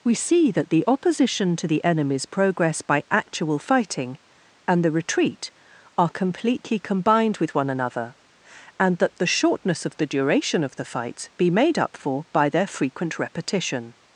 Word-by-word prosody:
We 240 Hz, -3 st, +3 dB
see 330 Hz, +1 st, +4 dB
that 155 Hz, -6 st, -2 dB
the 160 Hz, 0 st, +4 dB
opposition 255 Hz, -, +2 dB
to 180 Hz, -, -3 dB
the 155 Hz, -2 st, 0 dB
enemy's 145 Hz, -6 st, +1 dB
progress 180 Hz, -5 st, +1 dB
by 145 Hz, 0 st, +1 dB
actual 175 Hz, -7 st, 0 dB
fighting 145 Hz, -, -1 dB, 0.5 s
and 175 Hz, -2 st, +3 dB
the 165 Hz, -, +3 dB
retreat 165 Hz, -, -1 dB, 0.4 s
are 180 Hz, -3 st, +3 dB
completely 220 Hz, -, -2 dB
combined 215 Hz, +3 st, +2 dB
with 165 Hz, -2 st, -2 dB
one 140 Hz, -2 st, 0 dB
another, 125 Hz, -2 st, -4 dB, 0.6 s
and 185 Hz, -2 st, +3 dB
that -, -, 0 dB
the 185 Hz, -, 0 dB
shortness 195 Hz, -, +1 dB
of -, -, -6 dB
the 155 Hz, -, -1 dB
duration 140 Hz, -, +1 dB
of -, -, -6 dB
the -, -, -8 dB
fights -, -, -8 dB
be 180 Hz, -1 st, +3 dB
made 280 Hz, -, +3 dB
up -, -, -1 dB
for 140 Hz, +1 st, -5 dB
by 145 Hz, -, +4 dB
their 165 Hz, +6 st, +1 dB
frequent 165 Hz, +1 st, -4 dB
repetition. 160 Hz, -, -4 dB
175 Hz, 165 wpm, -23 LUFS, 150-215 Hz, 0.6 s, see